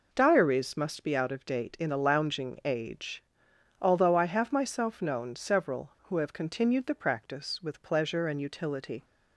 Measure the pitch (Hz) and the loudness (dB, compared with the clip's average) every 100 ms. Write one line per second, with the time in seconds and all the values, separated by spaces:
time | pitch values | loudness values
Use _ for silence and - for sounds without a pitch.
0 | _ - 277 330 160 131 131 - 151 - | _ 2 6 6 6 2 0 -4 -6 -4
1 | - 139 131 135 - 127 113 - 165 139 | -4 -2 -2 -4 -4 -4 -4 -6 -4 0
2 | 139 151 156 143 127 - 147 120 113 - | 2 2 2 -4 -6 -6 -4 -4 -6 -10
3 | - - _ _ _ _ _ _ 185 180 | -12 -12 _ _ _ _ _ _ 2 4
4 | 180 175 170 208 240 277 262 - 220 - | 6 6 2 0 0 0 -2 -2 -4 -2
5 | 180 127 123 120 - 202 156 127 139 _ | -4 -2 -6 -10 0 0 2 -6 -8 _
6 | _ 175 147 - 165 - 233 254 254 294 | _ -2 -2 -4 -8 0 2 2 0 -2
7 | 147 117 - 135 - - 160 - - 156 | -2 -2 -6 -12 -8 -8 -8 -10 -2 0
8 | 156 170 165 147 143 - 156 139 - 123 | 0 -2 -2 -4 -6 -6 -6 -6 -8 -10
9 | _ _ _ | _ _ _